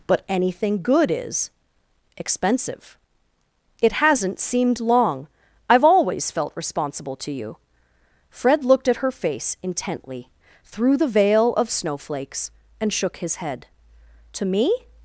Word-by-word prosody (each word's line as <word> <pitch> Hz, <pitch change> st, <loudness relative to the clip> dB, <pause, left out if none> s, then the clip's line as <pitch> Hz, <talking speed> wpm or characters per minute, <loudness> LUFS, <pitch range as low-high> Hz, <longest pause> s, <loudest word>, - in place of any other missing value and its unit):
But 185 Hz, -2 st, +2 dB
anything 190 Hz, +2 st, -1 dB
good 290 Hz, -, +3 dB
is, -, -, -3 dB, 0.7 s
expensive. 250 Hz, -, -2 dB, 0.9 s
It 225 Hz, -2 st, +4 dB
hasn't 255 Hz, -10 st, +3 dB
seemed 245 Hz, -1 st, +1 dB
long. 225 Hz, -, +2 dB, 0.4 s
I've 250 Hz, +4 st, +7 dB
always 355 Hz, +4 st, +4 dB
felt -, -, -4 dB
responsible 145 Hz, -4 st, -5 dB
to 145 Hz, -, -8 dB
you." 110 Hz, -5 st, -9 dB, 0.7 s
Fred 275 Hz, +3 st, +2 dB
looked 265 Hz, 0 st, +4 dB
at 245 Hz, -, +3 dB
her 265 Hz, -1 st, -1 dB
face -, -, -4 dB
intently, 160 Hz, -9 st, -7 dB, 0.4 s
through 255 Hz, +6 st, +1 dB
the 320 Hz, -, +2 dB
veil 215 Hz, +1 st, +4 dB
of 235 Hz, -, 0 dB
snowflakes, 145 Hz, -, -5 dB, 0.3 s
and 215 Hz, -1 st, -1 dB
shook 190 Hz, -2 st, -2 dB
his 170 Hz, -3 st, -3 dB
head. -, -, -8 dB, 0.7 s
"To -, -, -4 dB
me? 360 Hz, -, 0 dB
215 Hz, 130 wpm, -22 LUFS, 175-255 Hz, 0.9 s, I've